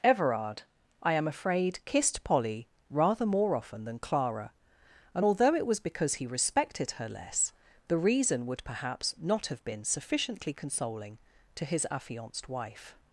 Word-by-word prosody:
Everard, 110 - +3 0.4
I 165 - +4
am 155 0 +2
afraid, 180 +4 0
kissed 285 0 +3
Polly 115 -7 +1 0.2
rather 175 - +3
more 200 -2 +3
often 110 - -7
than 115 0 -8
Clara, 120 -7 -1 0.6
and 180 +4 +2
although 240 - +6
it - - 0
was 225 -3 +2
because 165 -5 -1
he 130 - -6
respected 125 - +1
her - - -8
less, - - +1 0.3
the 170 - +3
reason 210 - +3
would 125 0 -6
perhaps - - -3
not 210 +5 0
have 145 -5 -8
been 105 0 -7
sufficiently 230 - -1
consoling 110 -7 -5 0.4
to 165 - -5
his 165 -2 0
affianced 120 -2 -7
wife. 120 -4 -9
155 Hz, 150 wpm, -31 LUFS, -, 0.6 s, although